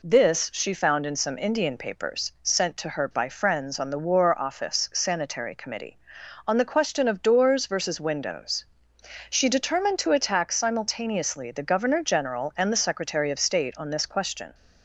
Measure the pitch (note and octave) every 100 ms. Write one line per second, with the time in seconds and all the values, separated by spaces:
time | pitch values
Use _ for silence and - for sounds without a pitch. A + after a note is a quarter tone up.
0 | E3+ A#3+ F#3+ E3 - - G3 F#3 E3 D3
1 | D3 C#3+ D3 C3+ G3+ A3+ D#3+ A#2+ - -
2 | D#2 - - _ - - F3+ - D#3+ D#3
3 | C#3 B2 B2 - G3+ D#3+ C3+ C#3 C3+ C#3+
4 | E3 F#3 F3 - C3+ - - - - -
5 | - E3+ C#3+ - A#2 - - G#2+ B1+ _
6 | - - - - - A3+ A#3+ D#4 D4+ -
7 | B3 G3 A3 A#3+ C4 C4+ - F#3+ F3+ D#3
8 | D#3 D3+ A2 D2+ - - - _ _ _
9 | - - - - B3+ C4 - E4+ G4+ F#4+
10 | E4 C#4+ - F#3+ E3+ - A3+ A3+ G#3+ -
11 | A3+ G#3 D3+ - A#2+ - C#3+ F#3 B3 D#4+
12 | D#4 E3+ C3+ B2 C#3+ - G3 A3 - -
13 | E3 D#3 D3 C#3 E3 F3+ C3 - D3+ D3+
14 | - G3 F#3 - E2 - _ _